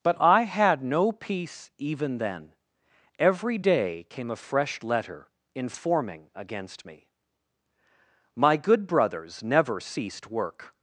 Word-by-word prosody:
But 170 0 +3
I 180 +7 +8
had 195 - +3
no 165 - +2
peace 190 -6 -8
even 145 -3 -4
then; 95 -9 -7 0.6
every 200 +7 +2
day 90 - +1
came 120 -3 -8
a 115 - -5
fresh 140 +7 -2
letter 115 -1 -4 0.3
informing 125 - -3
against 100 -2 -11
me. 75 -1 -21 1.2
My 150 +1 +5
good 205 +6 +3
brothers 85 - 0
never 150 +8 +2
ceased - - -8
work. - - -6
145 Hz, 120 wpm, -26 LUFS, 110-180 Hz, 1.2 s, I